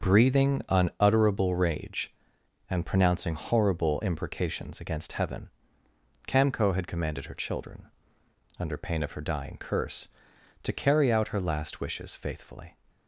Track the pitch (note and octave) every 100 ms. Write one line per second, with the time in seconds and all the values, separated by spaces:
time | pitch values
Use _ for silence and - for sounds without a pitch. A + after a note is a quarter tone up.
0 | - G2+ B2+ C3+ C#3 C#3 - F#2+ F2+ _
1 | G#2 A2 G#2+ G2 F#2+ F2+ F2 D#2+ - -
2 | - _ _ _ _ _ _ F2+ - F#2+
3 | F#2 F2 F2 D#2 - A#2 G#2 F2 D#2+ D2+
4 | G2+ D#2+ E2 - E2+ - - - - D#2
5 | - - F2 G#1+ - _ _ _ _ _
6 | _ _ - C3+ C#3+ - G2+ F2+ F2+ E2+
7 | D#2+ C#2+ C#2 - - D#2+ - - - _
8 | _ _ _ _ _ - E2 D2+ - E2
9 | D2+ D#2 D2+ D2+ C#2 - - F#2+ C2 -
10 | - _ _ _ _ _ - - C#3+ D3+
11 | C3+ A2 A2 G#2 F2+ D2+ D#2 - E2 -
12 | - - D#2 C2+ - A1 E2 _ _ _